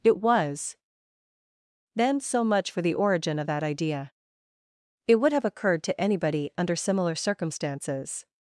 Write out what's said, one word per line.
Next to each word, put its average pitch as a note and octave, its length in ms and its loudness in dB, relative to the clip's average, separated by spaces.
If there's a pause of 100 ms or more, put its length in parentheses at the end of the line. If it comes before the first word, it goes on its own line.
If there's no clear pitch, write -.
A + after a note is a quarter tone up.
"It A3+ 140 6
was!" F#3 600 0 (1160)
"Then C4 240 2
so A#3+ 240 0
much G#3 280 2
for F#3 100 -4
the E3+ 140 0
origin E3+ 420 0
of D3+ 120 -4
that D3+ 180 -2
idea! D3 480 -4 (960)
It A3+ 80 8
would C#4+ 160 4
have C#4+ 120 2
occurred F#3+ 400 0
to - 160 -2
anybody E3 560 0
under F3 200 0
similar F3 400 0
circumstances." C#3+ 1080 -6 (240)